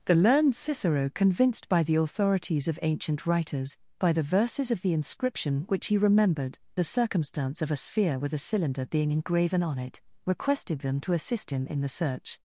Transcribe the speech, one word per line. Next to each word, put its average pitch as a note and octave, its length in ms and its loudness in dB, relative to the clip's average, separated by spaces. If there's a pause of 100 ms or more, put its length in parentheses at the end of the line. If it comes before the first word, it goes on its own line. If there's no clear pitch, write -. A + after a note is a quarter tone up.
The F3 100 4
learned B3 400 4
Cicero, D3 580 0
convinced G3 560 2
by E3+ 140 2
the D#3 140 2
authorities E3 680 0
of D#3+ 140 -4
ancient D#3 460 -2
writers, D#3 500 -2 (220)
by F3 120 2
the D#3 120 0
verses A3 480 0
of G#3 100 -2
the F3+ 120 0
inscription D3+ 760 -2
which F#3+ 200 -2
he G#3 100 2
remembered, F#3+ 600 2 (200)
the F3 80 2
circumstance D3+ 760 -2
of D3 80 -2
a E3 60 0
sphere E3+ 420 0
with C#3+ 140 -4
a D3+ 60 -2
cylinder C3+ 480 -2
being D3+ 260 0
engraven F3 500 0
on D3+ 160 -2
it, B2+ 220 -8 (260)
requested E3+ 540 -2
them C3+ 220 -2
to F3+ 100 -4
assist F3 400 -2
him C3 160 -2
in C#3+ 160 -4
the C#3 80 -2
search. - 520 -4 (180)